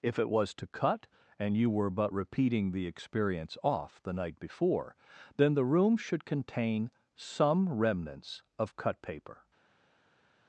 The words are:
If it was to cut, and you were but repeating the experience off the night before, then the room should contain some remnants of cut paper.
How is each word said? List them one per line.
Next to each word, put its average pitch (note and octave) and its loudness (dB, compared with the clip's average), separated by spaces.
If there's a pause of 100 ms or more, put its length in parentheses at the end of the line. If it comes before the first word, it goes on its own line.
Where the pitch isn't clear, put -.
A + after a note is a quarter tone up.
If A#2 0
it A2+ 0
was G#2+ 2
to F#2+ -10
cut, - -2 (300)
and G#2 0
you A#2 4
were G#2 2
but G2+ 0
repeating G#2 0
the F2+ -2
experience F2 -4
off G2 -2
the F#2 -6
night F2 -6
before, A#2 -2 (420)
then D3 6
the C3+ 4
room F#3 4
should - -4
contain A#2 -2 (240)
some E3+ 2
remnants G2 -2 (140)
of A2 -2
cut - -2
paper. - -12 (1040)